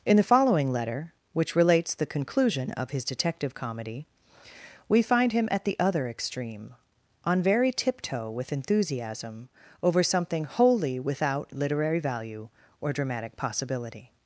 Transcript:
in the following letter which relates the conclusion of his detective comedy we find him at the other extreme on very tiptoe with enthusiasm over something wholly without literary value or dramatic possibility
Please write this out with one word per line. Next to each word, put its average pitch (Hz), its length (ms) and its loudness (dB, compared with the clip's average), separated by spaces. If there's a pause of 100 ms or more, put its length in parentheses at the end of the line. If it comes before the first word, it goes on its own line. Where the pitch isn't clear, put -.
in 208 140 6
the 208 60 6
following 214 480 4
letter 123 420 -4 (200)
which 165 220 -2
relates 170 380 4
the - 140 -4
conclusion 143 640 0
of 123 180 -6
his 135 160 -4
detective - 480 -4
comedy 113 540 -8 (800)
we 226 140 6
find 240 280 2
him 226 200 0
at 196 120 -2
the 202 160 -2
other 175 280 2
extreme 113 680 -8 (500)
on 180 200 2
very 233 280 2
tiptoe - 600 -4
with 120 200 -6
enthusiasm 123 960 -2 (360)
over 175 180 4
something 170 440 0
wholly 190 540 2
without 143 540 -2
literary 147 460 0
value 113 500 -6 (320)
or 147 100 -2
dramatic 123 460 -4
possibility 120 760 -6 (140)